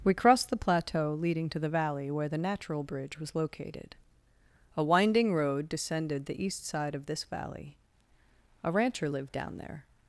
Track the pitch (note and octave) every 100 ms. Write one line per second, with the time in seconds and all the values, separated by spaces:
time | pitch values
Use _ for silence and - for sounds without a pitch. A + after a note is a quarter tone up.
0 | G3 F#3 A#3+ B3+ - A#3 - F3 - E3
1 | D3+ D3+ E3+ D#3+ D#3+ D#3 D3+ E3 D#3 C#3+
2 | C#3 D3 D3+ D#3 F3+ G3+ - D3+ C#3+ C#3
3 | C#3 D3+ D#3 D#3+ D#3 - - - - -
4 | _ _ _ _ _ _ _ - D3+ F3
5 | G#3+ A3 A#3 E3+ C#3+ C#3 D#3 D#3 - D#3+
6 | D#3 C#3+ C#3 C#3+ F#3+ - - D#3 D3 C#3+
7 | C#3+ D#3 - - - - D3 - _ _
8 | _ _ _ _ _ _ E3 F#3 B3 -
9 | D3+ C#3 C#3 - - - - D3 - _